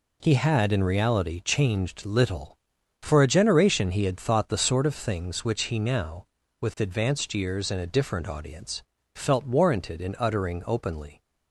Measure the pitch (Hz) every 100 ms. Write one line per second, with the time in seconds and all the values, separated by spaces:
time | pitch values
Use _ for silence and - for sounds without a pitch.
0 | _ _ 165 127 151 147 104 101 95 98
1 | 113 110 85 87 - - 139 101 92 -
2 | 101 107 127 85 71 _ _ _ _ _
3 | - 151 135 165 220 160 196 - 95 98
4 | 95 92 - 110 - 107 - 127 147 -
5 | - 87 90 - 117 107 - 113 110 127
6 | 78 82 - _ _ _ 113 - 101 98
7 | 117 143 - 107 92 95 98 95 85 135
8 | 135 92 82 76 76 80 - - _ _
9 | _ - - 131 139 127 180 110 - 87
10 | 90 98 117 107 92 87 95 117 98 78
11 | 76 - _ _ _